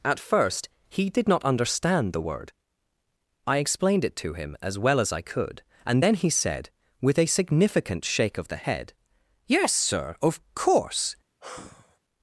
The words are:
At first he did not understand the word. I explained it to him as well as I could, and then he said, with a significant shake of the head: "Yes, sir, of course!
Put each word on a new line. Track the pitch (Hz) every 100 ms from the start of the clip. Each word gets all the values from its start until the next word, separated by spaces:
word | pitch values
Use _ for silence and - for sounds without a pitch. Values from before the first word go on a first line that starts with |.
At | 135 139
first | - 208 101 - - _ _
he | - 196
did | 240 220
not | 175
understand | 139 123 120 - 165 185 101
the | 82 82
word. | 71 - _ _ _ _ _ _ _ _ _ -
I | 139
explained | 147 - 190 196
it | 120 -
to | 82
him | 80 73 71
as | 95 98
well | 123 139
as | 104
I | 82
could, | - - 101 - _ _ -
and | 123
then | 180
he | 208 175
said, | - 95 67 - _ _ _
with | 127 143
a | 165
significant | - 180 156 202 175 - 98
shake | - - 110 -
of | 82
the | 80
head: | - 82 60 _ _ _ _ _ -
"Yes, | 311 370
sir, | - - 90 67 -
of | 156 - _
course! | - - 381 - - - - _ _ - - - - _ _ _ _